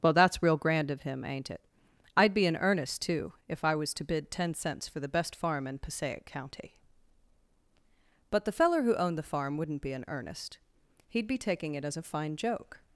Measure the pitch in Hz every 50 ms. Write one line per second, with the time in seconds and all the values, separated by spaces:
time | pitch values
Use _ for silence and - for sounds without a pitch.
0 | - 165 151 165 185 180 - - - 165 160 147 - 160 160 160 151 143 143 135
1 | - 139 135 131 120 - 139 135 135 - 85 - _ _ _ _ _ _ _ _
2 | _ - _ - 202 214 190 214 190 170 160 - - 190 202 170 156 - - -
3 | - - 170 156 - - - _ _ - 165 - - 156 156 151 151 143 - -
4 | 143 - 170 156 147 - - - 175 170 156 - - 170 - - - - - 156
5 | 139 139 - 170 165 - - - - 165 156 139 135 131 135 139 - - - -
6 | 156 139 - - _ - - 143 131 139 - - - - _ _ _ _ _ _
7 | _ _ _ _ _ _ _ _ _ _ _ _ _ _ _ _ _ _ _ _
8 | _ _ _ _ _ _ - 208 - 220 - - 330 339 349 320 254 233 226 -
9 | 175 180 170 156 151 - - 147 139 139 143 151 160 151 151 143 - 135 131 131
10 | 120 - 147 135 107 78 - - - - - - _ _ _ _ _ _ _ _
11 | _ _ - 233 220 214 262 247 - 214 180 - - 151 147 143 143 147 147 160
12 | 165 - - 151 156 156 156 151 - 233 226 - - _ - - _ _ _